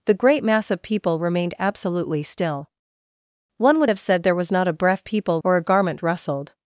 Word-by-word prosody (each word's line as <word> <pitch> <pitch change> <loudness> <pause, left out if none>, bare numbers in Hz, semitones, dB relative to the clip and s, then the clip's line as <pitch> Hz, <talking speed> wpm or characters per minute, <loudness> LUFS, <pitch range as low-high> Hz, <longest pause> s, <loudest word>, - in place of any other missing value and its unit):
The 215 - +5
great 265 +7 +3
mass 220 -1 +1
of 185 -3 -2
people 185 -7 -2
remained 175 0 -2
absolutely 175 -6 -2
still. 150 -3 -4 0.9
One 280 +7 +5
would 290 -7 +4
have 210 -3 +1
said 185 -3 +1
there 185 -2 +3
was 180 +1 -2
not 185 -1 +2
a - - 0
breath 185 +4 0
people 190 -7 -2
or 185 -1 +3
a 175 - -2
garment 190 -2 +1
rustled. 160 -4 -3
180 Hz, 195 wpm, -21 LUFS, 170-205 Hz, 0.9 s, The